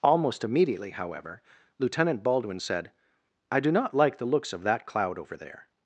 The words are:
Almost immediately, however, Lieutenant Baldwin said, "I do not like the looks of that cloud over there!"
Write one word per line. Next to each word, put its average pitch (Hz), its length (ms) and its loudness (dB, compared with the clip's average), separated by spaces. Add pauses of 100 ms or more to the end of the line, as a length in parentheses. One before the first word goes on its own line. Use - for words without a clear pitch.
Almost 147 400 2
immediately, 113 480 0
however, 85 500 -10 (380)
Lieutenant 139 440 0
Baldwin 113 360 0
said, 87 320 -4 (600)
"I 135 80 2
do 147 120 2
not 226 220 0
like 139 240 4
the 123 80 -6
looks 131 280 0
of 87 100 -10
that 107 220 0
cloud 92 340 -2
over 78 180 -12
there!" - 300 -18 (180)